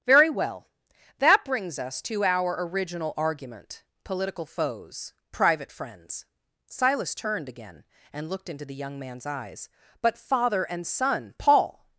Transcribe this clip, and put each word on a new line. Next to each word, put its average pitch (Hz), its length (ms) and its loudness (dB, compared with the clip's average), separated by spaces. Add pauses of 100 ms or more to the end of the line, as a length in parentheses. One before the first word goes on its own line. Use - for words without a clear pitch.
"Very 294 260 8
well. 139 360 -2 (520)
That 349 260 6
brings 196 340 -4
us 127 240 -6
to 208 220 -2
our 180 340 2
original 170 600 -2
argument. 139 640 -6 (180)
'Political 185 440 -4
foes. 113 680 -6 (180)
Private 160 400 2
friends.'" 101 540 -12 (420)
Silas 254 480 0
turned 196 340 -6
again 107 360 -16 (280)
and 156 180 -6
looked 185 180 -6
into 147 160 -8
the 135 160 -10
young 139 180 -6
man's 127 280 -10
eyes. 123 420 -8 (320)
"But 233 160 2
father 240 480 0
and 175 220 -6
son, 190 500 -2
Paul." 262 500 4 (120)